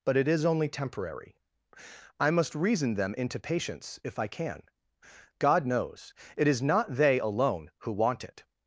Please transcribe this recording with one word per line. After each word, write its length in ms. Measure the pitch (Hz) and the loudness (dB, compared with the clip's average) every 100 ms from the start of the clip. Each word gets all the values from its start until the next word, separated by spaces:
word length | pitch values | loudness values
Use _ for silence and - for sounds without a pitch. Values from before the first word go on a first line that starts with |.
But 140 | - 131 | 2 2
it 100 | 139 | 2
is 180 | 160 | 2
only 220 | 160 160 151 | 2 0 -2
temporary; 680 | - 131 - 87 67 50 _ _ _ _ - - - - _ | -4 -6 -6 -8 -8 -14 _ _ _ _ -20 -20 -20 -20 _
I 120 | 143 | 2
must 240 | 170 160 | 2 0
reason 400 | 151 190 214 131 | 0 0 2 0
them 180 | 101 95 | 0 -2
into 240 | 110 123 104 | -2 -4 -6
patience, 600 | - 170 - 80 - - | -4 -4 -4 -10 -12 -12
if 140 | 131 - | -10 -6
I 100 | 107 | -8
can; 360 | - 160 76 _ _ _ _ - - - _ | -6 -8 -8 _ _ _ _ -20 -20 -20 _
God 260 | 143 175 | 4 4
knows, 480 | 127 123 80 - - - - - | 2 0 0 -8 -20 -20 -14 2
it 100 | 147 | 2
is 140 | 127 | 4
not 340 | 139 190 226 | 2 2 0
they 240 | 131 147 131 | 2 4 4
alone 520 | 110 104 135 90 78 _ | 0 0 0 -2 -8 _
who 120 | 120 | -6
want 320 | 101 113 - | 0 0 0
it." 220 | - - _ _ | -12 -18 _ _